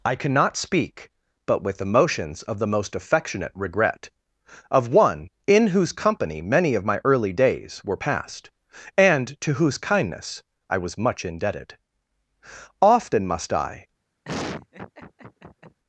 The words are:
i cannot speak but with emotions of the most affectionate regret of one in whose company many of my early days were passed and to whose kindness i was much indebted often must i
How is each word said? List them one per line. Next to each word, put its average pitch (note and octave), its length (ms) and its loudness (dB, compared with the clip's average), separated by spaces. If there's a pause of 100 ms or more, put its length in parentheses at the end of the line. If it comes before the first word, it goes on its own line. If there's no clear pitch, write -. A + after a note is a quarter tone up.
i B2+ 120 -2
cannot D3 420 0
speak - 540 -4 (340)
but A#2 160 0
with G2 180 -4
emotions G2 640 0
of G#2+ 140 -8
the G#2 160 0
most G#2 220 -2
affectionate F#2+ 580 -2
regret F#2+ 560 -2 (640)
of B2+ 160 2
one A#2 420 2 (160)
in G#3+ 220 6
whose F3+ 240 2
company D#2+ 500 -2
many C3+ 320 2
of G2 100 -2
my G#2 220 0
early B2+ 260 2
days F2 540 0
were F#2+ 160 -4
passed - 500 -6 (460)
and D3 460 4
to D3+ 120 -2
whose C#3+ 220 0
kindness - 680 -4 (280)
i F#2+ 80 0
was F2 180 -6
much G#2 300 -2
indebted E2+ 500 -6 (1040)
often F#3+ 480 4
must E2+ 240 -4
i - 360 -4 (2000)